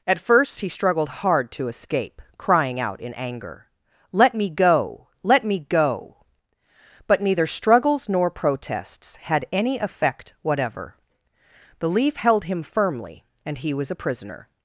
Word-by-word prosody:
At 185 - +3
first 240 +3 +4
he 195 - -4
struggled 165 -4 -1
hard 160 - +1
to 135 - -5
escape, 120 - -4 0.2
crying 150 -9 +2
out 125 - -4
in 120 0 -9
anger: 120 -1 -10 0.4
"Let 240 +6 +6
me 210 -3 -2
go! 175 +1 +2
Let 250 +4 +4
me 200 -3 -1
go!" 150 -4 -1 0.8
But - - +4
neither 190 -5 +1
struggles 245 - +3
nor 180 -2 +1
protests 140 -5 -3
had 150 -4 +1
any 235 +7 -1
effect 210 -4 -3
whatever. 140 -7 -4 0.8
The 165 - -1
leaf 260 - +1
held 225 -3 +3
him 180 -1 -4
firmly 165 - -3 0.2
and 150 -4 -7
he 150 +1 -3
was 140 -1 -3
a - - -5
prisoner. - - -6
175 Hz, 150 wpm, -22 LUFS, 145-210 Hz, 0.8 s, Let